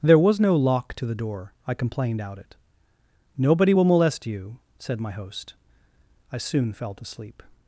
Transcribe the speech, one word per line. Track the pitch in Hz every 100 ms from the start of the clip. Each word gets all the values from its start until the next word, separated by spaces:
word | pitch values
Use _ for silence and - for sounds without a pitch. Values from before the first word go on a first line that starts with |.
There | 151 160
was | 185 208
no | 208
lock | 165 131 127 -
to | -
the | 117
door; | 110 110 101 92 _ -
I |
complained | 123 120 - 123 110
out | 101 98
it. | - - _ _ _ _ _ _ _ -
"Nobody | 131 165 190
will | 190
molest | 180 175 165 - 117
you," | 101 95 120 _ _
said | - 113
my | 110
host. | 98 95 - - _ _ _ _ _ _ _ _
I | 123
soon | - 143 117
fell | 101 113
to | 98
sleep. | - - 107 - - _